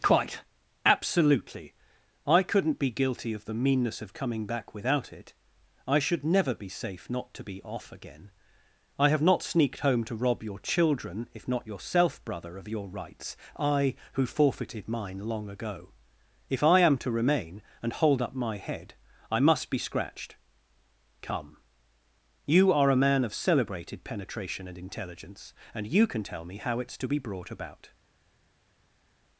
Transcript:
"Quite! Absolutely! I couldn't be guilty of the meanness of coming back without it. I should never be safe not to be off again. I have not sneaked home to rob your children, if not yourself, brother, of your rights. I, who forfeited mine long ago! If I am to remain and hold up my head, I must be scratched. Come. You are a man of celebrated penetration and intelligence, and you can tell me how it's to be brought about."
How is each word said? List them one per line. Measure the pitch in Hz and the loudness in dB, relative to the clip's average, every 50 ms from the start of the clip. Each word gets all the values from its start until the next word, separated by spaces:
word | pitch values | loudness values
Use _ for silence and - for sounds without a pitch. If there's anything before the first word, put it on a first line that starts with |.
"Quite! | - - - 127 120 - - - - _ _ _ _ _ _ _ _ | 4 4 4 4 2 -2 -10 -14 -16 _ _ _ _ _ _ _ _
Absolutely! | 214 208 - - - - 175 156 147 143 107 - - - 98 78 73 _ _ _ _ _ _ _ _ _ _ _ | 2 2 2 0 -2 2 4 6 6 4 4 2 -8 -14 -12 -14 -14 _ _ _ _ _ _ _ _ _ _ _
I | 143 156 185 | 4 4 4
couldn't | 185 - - 202 143 160 143 - | 4 4 0 2 2 2 0 0
be | 143 131 | -2 -2
guilty | 107 - 135 135 123 - - 120 110 | 0 0 0 0 0 -2 -4 -4 -4
of | 104 _ | -4 _
the | - 110 | -6 -4
meanness | 113 127 139 135 131 123 113 101 - | 0 2 2 4 4 2 0 -2 -6
of | 107 98 _ | -12 -12 _
coming | - 139 123 117 110 107 | -6 -4 -4 -2 -4 -4
back | 101 117 117 - - - | -4 -6 -6 -6 -10 -12
without | 104 101 123 143 143 110 - 87 | -6 -2 0 0 0 -2 -6 -14
it. | 87 - - _ _ _ _ _ _ _ _ _ _ _ | -16 -18 -20 _ _ _ _ _ _ _ _ _ _ _
I | - 139 151 | 0 0 2
should | 139 - 180 151 127 | 2 0 -2 -2 0
never | 156 180 196 180 139 113 | 2 2 2 2 0 -4
be | - 107 92 | -4 -8 -12
safe | - - - 107 95 90 - - | -10 -8 -8 -8 -8 -10 -8 -6
not | 123 127 - _ - | -6 -6 -6 _ -14
to | - - | -12 -10
be | 104 95 95 | -10 -10 -10
off | - 107 110 110 - - | -10 -10 -10 -10 -10 -14
again. | - 90 - 87 71 76 92 101 _ _ _ _ _ _ _ _ _ _ _ _ _ | -18 -16 -16 -16 -16 -16 -20 -20 _ _ _ _ _ _ _ _ _ _ _ _ _
I | - 143 143 | 0 2 2
have | 151 151 | 2 4
not | 151 185 180 - - | 4 4 4 4 0
sneaked | - - 170 147 135 - - | 0 4 4 4 4 2 -2
home | - 143 127 120 113 | 0 2 2 2 0
to | - 120 | -4 -4
rob | 107 123 127 120 - 110 | -2 0 0 0 0 -4
your | 107 98 101 | -8 -10 -8
children, | - - - 180 170 160 147 120 - 95 87 107 120 - _ | -6 -2 2 2 4 4 2 0 -2 -8 -6 -8 -8 -8 _
if | - - | -10 -4
not | - 127 123 - | -2 -4 -2 -4
yourself, | 107 104 - - - - 175 175 165 - - _ | -6 -10 -10 -8 0 2 4 4 4 0 -6 _
brother, | 117 101 85 85 85 87 | -6 -6 -6 -6 -10 -12
of | 95 87 | -10 -8
your | 107 110 107 101 95 | -6 -6 -6 -6 -6
rights. | 90 101 85 80 - _ - - - _ - - - | -8 -8 -8 -10 -12 _ -12 -14 -12 _ -20 -20 -6
I, | - 151 147 147 143 139 135 131 - - - _ | -2 0 2 2 4 2 0 -2 -4 -18 -6 _
who | - 131 | -2 -2
forfeited | - - - 151 139 - - 117 - - 110 - | 0 4 4 4 4 4 -2 -8 -8 -8 -10 -6
mine | - 113 117 104 95 95 95 | -6 -4 -4 -4 -6 -6 -6
long | 101 113 113 107 107 101 | -4 -4 -4 -4 -6 -8
ago! | 101 - 113 110 98 82 - - _ _ _ _ _ _ _ _ _ _ _ _ | -8 -6 -6 -6 -6 -8 -12 -18 _ _ _ _ _ _ _ _ _ _ _ _
If | 135 120 147 | -2 2 4
I | 156 175 185 | 6 6 6
am | 180 160 143 127 | 6 6 4 2
to | - 135 | 0 -2
remain | 113 117 117 135 151 127 85 82 87 104 _ _ - _ - | 0 2 2 2 2 0 -2 -6 -12 -16 _ _ -16 _ -6
and | 120 - | -6 0
hold | - 165 151 139 117 | 4 4 4 4 4
up | 123 - - | 2 -4 -2
my | 131 123 113 107 | -4 -4 -2 -4
head, | 101 - - 131 82 87 - - _ _ _ - _ - _ | -4 -6 -8 -8 -8 -10 -14 -20 _ _ _ -20 _ -6 _
I | 113 117 | 2 4
must | 135 156 156 139 - _ | 6 4 4 4 0 _
be | 131 | -4
scratched. | 120 - - - 131 85 - - - - - - _ _ _ _ _ _ _ _ _ _ _ _ _ _ _ _ _ | -4 -4 -2 -2 -4 -4 -4 -8 -14 -16 -16 -16 _ _ _ _ _ _ _ _ _ _ _ _ _ _ _ _ _
Come. | - - - 87 73 71 - _ _ _ _ _ _ _ _ _ _ _ _ _ _ _ _ _ _ | -8 -6 -6 -6 -6 -10 -20 _ _ _ _ _ _ _ _ _ _ _ _ _ _ _ _ _ _
You | - 156 180 196 190 156 | 4 4 6 6 6 6
are | 147 139 139 | 4 4 4
a | 135 | 4
man | 127 139 139 139 135 127 | 4 4 4 4 2 0
of | 107 - | -2 -4
celebrated | - - 196 170 143 117 - 98 87 85 - - 92 _ | -2 2 4 4 4 2 0 -4 -8 -8 -10 -12 -12 _
penetration | - 120 104 95 - - 113 98 90 - - 95 | -8 -8 -8 -8 -8 -6 -6 -6 -6 -8 -8 -8
and | 90 90 90 | -10 -10 -10
intelligence, | 90 92 - - 98 90 87 - - 87 92 - - - _ _ - - - | -10 -8 -8 -8 -8 -8 -10 -12 -14 -16 -16 -16 -18 -20 _ _ -20 -10 -8
and | 110 104 | -6 -4
you | 107 139 196 226 | 2 4 4 4
can | - - 113 | 4 2 -4
tell | 101 - 90 85 82 | -4 -4 -8 -8 -8
me | 85 95 | -8 -12
how | 101 - 123 117 120 | -8 -4 -4 -2 -2
it's | 123 - - | -4 -6 -6
to | - - | -6 -4
be | 120 143 | -2 -2
brought | 147 - 117 98 92 87 - | -2 -2 -4 -6 -6 -8 -10
about." | 113 - 87 76 80 _ - - _ _ _ _ _ _ _ _ _ _ _ _ _ _ _ _ _ _ _ _ _ _ _ _ _ _ _ _ _ | -10 -10 -10 -12 -12 _ -20 -20 _ _ _ _ _ _ _ _ _ _ _ _ _ _ _ _ _ _ _ _ _ _ _ _ _ _ _ _ _